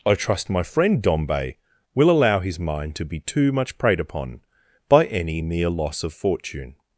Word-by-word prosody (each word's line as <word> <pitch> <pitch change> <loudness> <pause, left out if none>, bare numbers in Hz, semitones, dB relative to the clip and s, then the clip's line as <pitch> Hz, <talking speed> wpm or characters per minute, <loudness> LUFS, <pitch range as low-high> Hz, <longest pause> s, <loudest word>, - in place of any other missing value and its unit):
I - - +5
trust - - -2
my 90 -2 0
friend 170 - +2
Dombey 70 -7 -1 0.4
will 145 +6 +6
allow 120 - +5
his 90 -2 -6
mind 75 -2 -5
to - - -5
be 80 0 -9
too 140 - +1
much 130 -1 -3
preyed - - +3
upon, 65 -2 -8 0.5
by 145 +3 +8
any 80 -2 -4
mere 85 +1 -2
loss 80 -2 -4
of 85 -2 -6
fortune. 70 -4 -5
85 Hz, 180 wpm, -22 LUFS, 75-130 Hz, 0.5 s, by